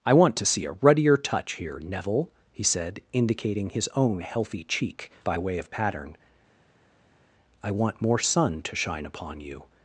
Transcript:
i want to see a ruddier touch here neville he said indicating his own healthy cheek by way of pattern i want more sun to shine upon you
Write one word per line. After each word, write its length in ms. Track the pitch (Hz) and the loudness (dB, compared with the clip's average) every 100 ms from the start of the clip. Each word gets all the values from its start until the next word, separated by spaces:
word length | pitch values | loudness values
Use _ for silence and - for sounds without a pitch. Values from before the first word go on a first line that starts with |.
i 100 | - | 6
want 220 | 143 180 - | 8 8 4
to 80 | |
see 200 | - - | -2 -2
a 120 | 73 87 | -4 4
ruddier 340 | 139 151 147 | 6 6 4
touch 380 | 139 - 113 - | 4 2 -4 -4
here 260 | - 82 69 | -8 -8 -8
neville 520 | 82 92 95 113 175 _ _ | -8 -6 -2 -2 -2 _ _
he 120 | - | -4
said 380 | 101 90 85 104 _ | -2 -2 -4 -10 _
indicating 560 | 127 113 110 110 101 98 | 0 0 0 -2 -2 -2
his 180 | 110 - | -4 -2
own 260 | 135 131 92 | 2 2 0
healthy 420 | - 117 107 92 | -4 -4 -4 -6
cheek 480 | 82 - - - - - | -6 -4 -4 -6 -18 -6
by 160 | - 85 | -4 -2
way 220 | 92 90 | -2 -4
of 140 | 78 | -6
pattern 480 | - 107 78 71 80 _ _ _ _ _ _ _ _ _ _ _ _ _ _ | -4 -4 -4 -12 -16 _ _ _ _ _ _ _ _ _ _ _ _ _ _
i 80 | 107 | -6
want 280 | 101 110 - | 0 0 0
more 200 | 113 117 | 0 2
sun 420 | - 175 139 78 | 2 2 2 -2
to 140 | - - | -6 -6
shine 280 | - 80 | -4 -6
upon 360 | 76 - 80 76 | -8 -12 -12 -12
you 240 | 71 67 - _ | -12 -14 -18 _